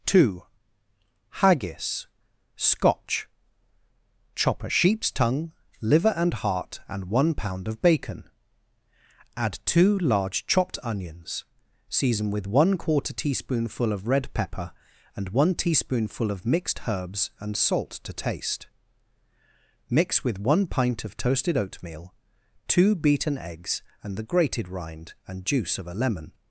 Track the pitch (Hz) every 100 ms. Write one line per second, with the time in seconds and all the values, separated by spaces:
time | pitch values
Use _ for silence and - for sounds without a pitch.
0 | - 190 123 90 - _ _ _ _ _
1 | _ _ _ - 196 156 95 76 - -
2 | - _ _ _ _ - - - 165 -
3 | - - - _ _ _ _ _ _ _
4 | _ _ _ - - 110 - - 180 220
5 | - - 120 135 165 _ _ _ 110 156
6 | 208 165 175 117 107 92 - - - 98
7 | 90 113 160 156 98 92 95 113 175 160
8 | - 80 - _ _ _ _ _ _ _
9 | _ _ - - 113 - - 170 196 202
10 | 165 104 95 - - - 180 - 120 104
11 | 87 82 82 - - _ _ _ _ -
12 | 131 107 107 104 95 117 180 190 - 151
13 | - 123 147 131 - 120 117 - 113 101
14 | 104 135 131 - 95 - 87 - _ _
15 | _ - 95 107 160 180 170 160 - 123
16 | 110 - 110 98 101 165 - - - 95
17 | 90 98 - _ 104 104 - 95 - -
18 | - - 127 87 - - - _ _ _
19 | _ _ _ _ _ _ _ _ _ 127
20 | - - 123 98 101 170 196 - 123 120
21 | 107 - 120 143 - 139 98 - 85 78
22 | 87 _ _ _ _ _ - - 196 190
23 | 147 147 156 139 82 82 85 - - _
24 | 104 98 110 180 160 - 92 92 82 80
25 | 78 - - 92 92 127 92 - 85 90
26 | 127 90 76 _ _